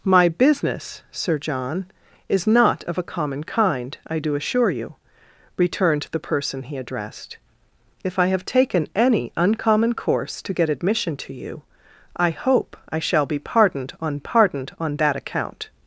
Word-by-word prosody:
'My 185 -3 +6
business, 265 - +1
Sir 165 -4 -1
John, 145 +4 -4 0.4
is 190 -1 0
not 235 +2 +5
of 175 - -5
a 180 - 0
common 150 -5 -4
kind, 155 - 0
I 160 - -3
do 155 -1 -2
assure 215 +10 +1
you,' 115 -6 -7 0.6
returned 175 -4 +2
the 160 - -2
person 140 -4 -3
he 140 +2 -8
addressed. 130 -2 -8 0.7
'If 185 0 -4
I 180 -1 +4
have 190 -1 0
taken 220 - +2
any 230 +1 +3
uncommon 220 +5 +3
course - - -2
to 190 - -5
get 165 -3 +2
admission 170 - -1
to 135 - -9
you, 130 - -10 0.5
I 175 -1 +2
hope 255 +9 +1
I 160 - -2
shall 155 -2 +2
be 150 - -1
pardoned 145 - +2
on 155 -3 -2
pardoned 145 - +2
on 155 -3 -2
that 150 -2 +2
account. - - -5
170 Hz, 160 wpm, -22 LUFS, 145-200 Hz, 0.7 s, My